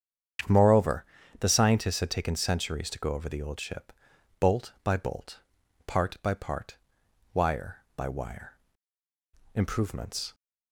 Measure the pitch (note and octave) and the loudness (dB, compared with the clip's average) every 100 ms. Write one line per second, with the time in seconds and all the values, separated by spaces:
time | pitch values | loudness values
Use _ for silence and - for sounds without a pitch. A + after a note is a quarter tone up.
0 | _ _ _ - - G2 G#2 A2 F#2+ B1+ | _ _ _ -10 4 8 8 8 4 -4
1 | - - - - - - A2 A2 G2+ - | -8 -20 -20 -4 2 4 6 4 2 -2
2 | F2+ - F2 E2 - F2 - D#2 D#2+ - | -4 -2 -4 -2 0 -2 -2 -6 -8 -6
3 | D2+ D2 D#2+ D2 D2 C#2+ - - - _ | -4 -4 -6 -8 -8 -10 -10 -12 -14 _
4 | _ _ _ _ F#2 A2+ - _ - F#2+ | _ _ _ _ 2 2 -6 _ -2 -2
5 | - - - - _ _ _ _ - F#2 | -2 -8 -16 -20 _ _ _ _ -4 0
6 | F#2 - G2+ G2 - D2 - - _ _ | 0 -2 -4 -4 -6 -8 -8 -20 _ _
7 | _ _ _ F2+ E2+ C#2 - - _ - | _ _ _ 0 0 -2 -8 -18 _ -10
8 | C2+ C2+ A#1+ - - _ _ _ _ _ | -8 -6 -10 -12 -18 _ _ _ _ _
9 | _ _ _ _ _ - G2 - G2+ B1 | _ _ _ _ _ -4 -2 -2 -4 -6
10 | A#1 - - _ _ _ _ | -10 -10 -10 _ _ _ _